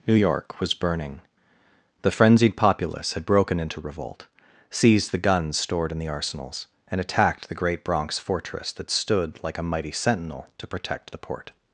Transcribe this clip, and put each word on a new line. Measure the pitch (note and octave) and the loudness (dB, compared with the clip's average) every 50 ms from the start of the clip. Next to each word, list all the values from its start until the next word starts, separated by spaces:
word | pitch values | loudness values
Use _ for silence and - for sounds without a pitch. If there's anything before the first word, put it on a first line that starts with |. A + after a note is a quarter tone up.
| _ | _
New | - A2 | 4 4
York | A2 G2+ F2 D2 C#2+ - _ - - | 6 6 4 2 0 -4 _ -6 -6
was | F#2+ E2+ - | -4 -4 -2
burning. | - - F2 E2+ E2 D2+ C#2+ C#2+ E2 _ _ _ _ _ _ _ _ _ _ _ _ _ _ _ _ | -2 0 -2 -2 -2 -6 -8 -10 -14 _ _ _ _ _ _ _ _ _ _ _ _ _ _ _ _
The | - F#2+ | -2 -2
frenzied | - - A2+ A2 A#2 A2 A#2 A2 - | 4 6 8 8 10 8 8 4 4
populace | - A2 G2+ F#2 - F2 D#2 D#2 D2+ - - - | 4 4 4 4 2 -2 -6 -6 -6 -8 -6 -6
had | E2+ D#2+ | -6 -2
broken | - G2+ G2+ G2 - F#2 E2+ | 2 4 4 4 2 0 -2
into | D#2+ D#2 - D#2+ | -2 -4 -8 -10
revolt, | D#2 D2+ C#2+ D#2 C2 G1+ - _ - _ _ _ _ _ _ _ _ _ | -10 -10 -10 -8 -10 -10 -12 _ -20 _ _ _ _ _ _ _ _ _
seized | - - - A#2 A2 G#2 - - | -2 4 6 6 6 6 2 -2
the | - | -4
guns | F2+ F2 G2+ F#2+ F2+ D#2+ D#2 D2+ | 0 2 2 2 2 0 -2 -4
stored | - - - F#2 E2+ E2 D#2+ | -4 -4 -2 -2 -2 -2 -4
in | D#2+ | -4
the | D#2+ D#2+ | -6 -6
arsenals, | D#2 D2 C#2+ - - - D2+ C2 C2 - - - _ _ _ _ _ | -6 -6 -6 -6 -8 -8 -10 -12 -10 -12 -14 -16 _ _ _ _ _
and | F#2 F#2 | -4 -4
attacked | F2+ - - - G#2+ F2 D#2+ - - - | -4 -2 0 2 2 2 2 -4 -10 -12
the | E2 | -6
great | - F2+ F2 F2 E2 _ | -2 -2 -2 -2 -2 _
Bronx | - F2 D#2 D#2 D#2 - | -2 -2 -2 -2 -4 -8
fortress | - - - F#2+ E2 - - - - - - | -8 -4 -4 -4 -4 -4 -8 -12 -10 -10 -10
that | - - - - | -10 -10 -8 -4
stood | - - - - A2 F#2+ E2+ D#2+ - - - | -4 -4 -2 0 0 0 0 -4 -8 -8 -8
like | D#2+ D#2 | -8 -6
a | - E2+ | -4 -4
mighty | E2 E2 D#2+ D2+ D2+ | -2 -4 -4 -4 -6
sentinel | - - - A#2 A#2 F2+ E2+ E2 D2 C2 - _ _ | -8 -2 0 0 0 0 -4 -10 -10 -12 -14 _ _
to | - - | -18 -12
protect | - - F#2 - - - - _ - | -10 -8 -8 -6 -8 -8 -8 _ -16
the | - | -16
port. | - - - C2 - - - _ _ _ _ | -16 -10 -10 -10 -10 -10 -20 _ _ _ _